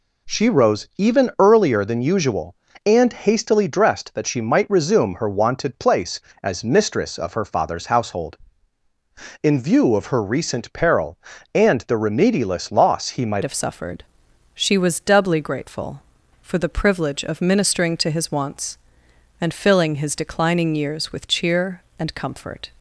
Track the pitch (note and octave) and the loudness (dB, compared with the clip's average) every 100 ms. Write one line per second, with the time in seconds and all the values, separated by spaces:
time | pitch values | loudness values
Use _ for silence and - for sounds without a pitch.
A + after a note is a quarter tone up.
0 | _ _ - - A3+ E3 A2+ G#2+ - - | _ _ -10 0 2 6 4 4 -6 0
1 | G#3 C4 B3+ - G3 A3+ F3 G#2+ G2+ A#2 | 2 4 2 4 6 6 4 0 0 -2
2 | B2+ G3 C#3 F#2 D#2+ _ _ - - A3+ | 0 0 0 -2 -8 _ _ -4 2 4
3 | B3 - - A3 - G#3+ F#3+ - G#3+ G2+ | 4 2 0 0 2 0 2 2 2 2
4 | - - G#2 B2+ A2 D#3 G#3+ F#3+ D3+ G#3+ | -8 -8 -4 -4 0 0 2 0 2 2
5 | A2 F2 G#2+ G2 A2 C3+ C#3+ - B3 D#3+ | 0 -2 -4 0 0 0 -8 -4 0 0
6 | F2 - _ _ G2 F2+ G#2+ F#3 G#3 G#2+ | -2 -12 _ _ -8 -6 0 0 2 -4
7 | D#2 - - A#2 G#2 F2 D#2+ E2+ - A#2+ | -6 -8 -6 -6 -4 -4 -4 -6 0 -2
8 | A2+ F#2 D#2 - - _ _ _ _ _ | 0 -8 -10 -14 -20 _ _ _ _ _
9 | _ - - - D3+ C#3+ A#2+ C4+ F#3 G#2 | _ -20 -20 -2 0 0 2 2 4 0
10 | - B2+ G2 C3 - B2+ - - E3 A#2+ | 0 -4 -2 -4 -4 -8 -8 -2 2 2
11 | D#2 - - - _ E3+ A3 C3 - A#2 | -2 -10 -20 -20 _ 2 4 2 0 -2
12 | G#2+ G#2+ A3+ G#3 G2+ F2 - G#2 F3 A2+ | 0 2 2 2 -2 -4 -2 2 2 2
13 | - - A2+ G2+ C3+ - A#2+ - E2+ - | -6 -6 -4 -2 -4 -6 -8 -8 -12 -12
14 | - _ _ _ _ - - G3 F3+ D#3+ | -20 _ _ _ _ -8 0 2 2 -2
15 | - G3+ F#3+ D#3+ C#3+ C3+ - - C2+ C#3 | 4 4 4 -2 -2 -8 -8 -10 -10 -12
16 | _ _ _ _ - F3 E3 - G#3 F3+ | _ _ _ _ -6 -4 -2 0 0 0
17 | D3+ C#3+ - D#3+ F3+ G3+ F#3+ - E3+ E3 | -4 -4 -8 -2 0 2 0 0 -2 0
18 | E3+ D#3 - D3 C#3 - - - _ _ | -2 -2 -4 -4 -4 -8 -12 -12 _ _
19 | _ _ _ _ E3+ - G#3 F#3+ D#3+ D3+ | _ _ _ _ -6 0 2 4 2 -2
20 | D3+ - D#3 - E3 F3 E3 D#3 C#3+ D#3 | -4 -6 -8 -2 0 0 0 -2 -4 -6
21 | - - - - F3 F3 F#3+ F3+ _ - | -8 -10 -6 -2 0 0 -2 -8 _ -8
22 | D#3 - C3+ B2 - - - _ | -8 -6 -10 -8 -14 -14 -18 _